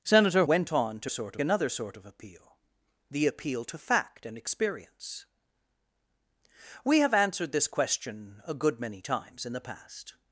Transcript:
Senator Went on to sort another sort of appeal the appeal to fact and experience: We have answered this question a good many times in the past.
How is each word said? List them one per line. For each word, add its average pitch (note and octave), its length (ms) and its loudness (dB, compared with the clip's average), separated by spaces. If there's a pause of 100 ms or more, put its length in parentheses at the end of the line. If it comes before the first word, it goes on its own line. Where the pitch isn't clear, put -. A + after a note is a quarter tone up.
Senator F#3+ 420 6
Went D#3+ 260 2
on A2+ 300 0
to C3+ 100 -6
sort G#2+ 300 -8
another D#3 300 0
sort G#2+ 280 -6
of F#2+ 80 -20
appeal G2 520 -20 (540)
the D3 160 2
appeal B2+ 360 -2
to - 140 -10
fact - 480 -2
and A2+ 120 -12
experience: - 880 -8 (1600)
We D4+ 180 4
have C#4 120 4
answered G3 380 2
this D3 160 0
question G#2+ 800 -4
a D#3+ 80 -6
good C#3 240 0
many G#2+ 220 -6
times - 440 -6
in A#2+ 80 -8
the B2 80 -6
past. - 540 -16 (160)